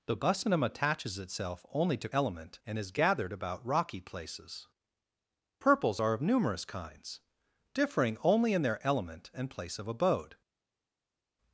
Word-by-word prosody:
The - - 0
buccinum 185 - +2
attaches 140 -9 -1
itself 90 -2 -6
only 155 -1 +1
to - - -7
element, 100 -13 -2
and 110 -1 -5
is 100 -3 -5
gathered 195 - +2
about - - -6
rocky - - 0
places. - - -11 0.9
Purples 280 - +4
are 110 0 +2
of 110 - -4
numerous 250 - +2
kinds, - - -10 0.5
differing 150 - +2
only 215 +5 +5
in 180 - +3
their 125 -1 -1
element 90 -13 -1
and 130 +1 -5
place 90 -9 -8
of 105 0 -10
abode. 115 0 +1
130 Hz, 140 wpm, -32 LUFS, 105-180 Hz, 0.9 s, only